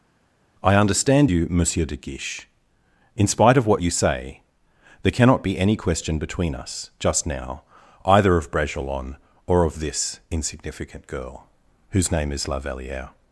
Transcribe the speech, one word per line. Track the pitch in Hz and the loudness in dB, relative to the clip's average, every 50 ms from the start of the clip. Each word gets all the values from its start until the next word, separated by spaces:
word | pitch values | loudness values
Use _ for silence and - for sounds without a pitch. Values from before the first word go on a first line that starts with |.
| _ _ _ _ _ _ _ _ _ _ _ _ - | _ _ _ _ _ _ _ _ _ _ _ _ 2
"I | 92 202 | 4 6
understand | 101 107 98 98 - - 139 135 143 147 120 | 6 4 4 2 0 2 4 6 6 6 4
you, | 87 82 82 - | 4 2 2 2
Monsieur | 90 87 85 - - 87 80 | 2 2 2 2 0 -2 -2
de | 69 76 | -4 -6
Guiche. | 71 - - 67 67 - - - - - _ _ _ _ _ _ _ _ _ _ _ _ _ _ | -10 -10 -14 -12 -10 -10 -10 -10 -12 -16 _ _ _ _ _ _ _ _ _ _ _ _ _ _
In | - 101 | 0 0
spite | 101 - - 107 117 131 | 0 4 4 6 6 6
of | 143 113 | 4 4
what | 107 101 90 | 2 0 2
you | 90 85 | 2 -2
say, | - - 110 85 69 64 64 65 - _ _ _ _ _ _ _ _ _ _ _ - _ | -2 0 0 0 0 -2 -8 -12 -16 _ _ _ _ _ _ _ _ _ _ _ -20 _
there | - 98 | -2 -2
cannot | - - 120 123 127 82 | 2 4 4 4 4 4
be | - 92 95 | 0 -4 -2
any | - 92 101 110 | 0 2 0 0
question | - - 92 82 - - - 82 76 | 0 0 -2 -2 -2 -2 -4 -4 -4
between | - - - - 90 80 67 | -4 -6 -4 -4 -4 -4 -4
us, | 64 - - - - - - _ _ | -8 -12 -12 -14 -14 -14 -16 _ _
just | - 85 82 - - | -2 0 0 0 -4
now, | 80 71 64 65 64 65 - _ _ _ - _ _ _ _ _ | -4 -8 -8 -8 -10 -12 -14 _ _ _ -20 _ _ _ _ _
either | 92 95 104 98 98 90 | 4 4 6 6 4 4
of | 85 80 - | 2 0 -2
Bragelonne | - 80 76 71 - 76 69 69 67 67 67 65 67 - _ _ _ _ _ | -2 -2 -2 -2 -4 -8 -6 -6 -8 -8 -8 -10 -14 -16 _ _ _ _ _
or | - 90 90 85 | 2 2 4 4
of | 78 73 80 | 2 0 -4
this | 78 73 - - - - - - _ _ | -8 -6 -6 -6 -8 -8 -10 -14 _ _
insignificant | 87 80 73 - - 78 - 80 - - 82 - - 71 _ | -6 -4 -4 -6 -10 -10 -14 -14 -12 -12 -14 -14 -14 -20 _
girl, | - 78 67 64 65 65 62 - _ _ _ _ _ _ _ _ _ | -12 -10 -10 -10 -12 -14 -18 -20 _ _ _ _ _ _ _ _ _
whose | - 95 90 - | 0 0 0 0
name | 90 78 76 73 | -2 -2 -2 -2
is | 69 69 - | -4 -6 -6
La | - 69 67 | -6 -6 -6
Valliere." | 67 71 64 64 64 65 67 65 67 - _ _ _ _ | -6 -8 -10 -10 -10 -10 -10 -10 -12 -14 _ _ _ _